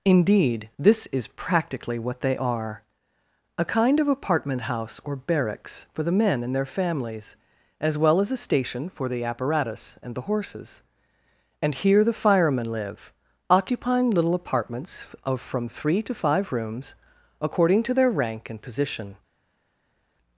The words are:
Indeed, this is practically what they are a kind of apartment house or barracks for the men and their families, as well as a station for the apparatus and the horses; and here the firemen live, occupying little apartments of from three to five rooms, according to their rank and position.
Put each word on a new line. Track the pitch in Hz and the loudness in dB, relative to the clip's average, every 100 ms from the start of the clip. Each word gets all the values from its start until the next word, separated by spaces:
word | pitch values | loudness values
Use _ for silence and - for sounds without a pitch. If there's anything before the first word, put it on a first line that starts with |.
Indeed, | 196 185 170 202 139 113 113 - | 6 6 6 4 4 0 -8 4
this | 160 220 - | 4 4 0
is | 131 - | -4 -4
practically | - - 175 - 127 - 117 | -10 -2 -2 0 -8 -6 -4
what | 117 123 | -4 -2
they | 135 131 | -2 0
are | 127 117 110 107 _ _ _ _ _ _ _ - | -2 -2 -4 -8 _ _ _ _ _ _ _ -6
a | |
kind | 170 226 240 294 | -2 2 4 4
of | 285 | 2
apartment | 277 - 165 143 127 | 0 0 0 0 -4
house | 113 117 113 - | -4 -4 -6 -8
or | - | -8
barracks | 139 - 165 113 - - - - | -8 -2 0 0 -4 -12 -16 -12
for | - | -6
the | 156 | 0
men | 190 220 127 | 2 2 0
and | 120 | 0
their | 135 | -2
families, | 135 - 180 156 117 110 - - _ _ _ _ | -2 -2 -2 -2 -4 -8 -12 -20 _ _ _ _
as | 156 | -2
well | 147 156 170 | 4 4 4
as | 202 | 2
a | 262 | -2
station | - 143 123 123 170 | 2 0 2 -4 -8
for | - 127 | -6 -4
the | 123 | -2
apparatus | 117 120 131 156 123 110 - - | -4 -2 0 0 -2 -6 -12 -12
and | 123 | -8
the | 120 | -8
horses; | 151 214 196 - 104 - _ _ _ _ _ _ _ _ | -2 -2 -2 -10 -14 -18 _ _ _ _ _ _ _ _
and | 151 | -4
here | 143 196 202 | 0 4 4
the | 214 220 | 4 2
firemen | 214 196 165 127 | 4 4 4 2
live, | 113 113 101 95 - _ _ _ _ | -2 -4 -6 -8 -18 _ _ _ _
occupying | 185 190 240 247 247 247 | 2 2 -4 0 0 2
little | 190 165 | 2 2
apartments | 180 - 123 - 120 175 - - - | 0 -2 -2 -2 -8 -8 -10 -12 -10
of | - 131 | -4 -4
from | - 127 117 | -4 -6 -6
three | - 151 185 | -4 0 0
to | 220 | -2
five | 240 151 165 196 | -4 0 0 0
rooms, | 120 110 113 - - _ _ _ _ | -4 -4 -8 -10 -16 _ _ _ _
according | 151 - 170 202 | -4 2 4 4
to | 226 | 2
their | 254 262 | 2 2
rank | 180 117 110 - | 2 -2 -4 -10
and | 113 | -12
position. | - 110 143 - 101 95 _ _ _ _ _ _ _ _ _ _ _ | -8 -4 -2 -4 -10 -14 _ _ _ _ _ _ _ _ _ _ _